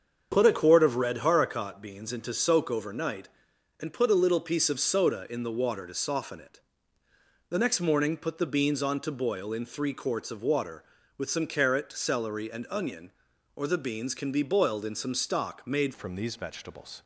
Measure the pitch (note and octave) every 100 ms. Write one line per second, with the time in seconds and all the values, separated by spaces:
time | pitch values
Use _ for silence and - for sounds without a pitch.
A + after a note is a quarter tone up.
0 | _ _ _ F#3+ A3 - D#3 E3 D#3 A#2+
1 | B2 A#2+ C#3 E3+ B2+ A#2+ G2+ F#2+ G2+ G2
2 | G#2+ A#2 A#2+ A2+ - D#3+ - A#2 G2+ G#2+
3 | D#3 G2+ - _ _ _ _ _ D#3+ -
4 | A#3 F#3+ F3+ F3 E3+ E3+ - C3+ - G3
5 | E3+ G#2 F#2 A#2+ A#2 A2+ B2 G2+ F2+ -
6 | - C#3 - F2 C#2 - _ _ _ _
7 | _ _ _ _ _ F3+ A#3 - E3+ D3
8 | D3 D#3+ E3 D#3+ E3 C#3+ C#3+ C#3 C#3 C#3
9 | D#3 C3 B2+ F#2+ G#2 A2+ A#2 - C#3+ C3
10 | C3+ A2+ - G#2+ B2 C#3+ F2+ D#2+ _ _
11 | _ - C3+ E3+ D#3+ D3+ C3+ C3 - -
12 | - B2+ A2+ G#2+ A2 A#2 A#2 - E3 E2+
13 | F2+ _ _ _ _ - C#3+ E3+ C3 A2
14 | B2+ - C#3 C#3 C3+ G3+ D3 G#2+ G#2+ G#2+
15 | C3 B2 - E3+ G2 - - C#3+ C#3+ B2+
16 | F#2+ F2+ A#2 - E2+ - - E2 - -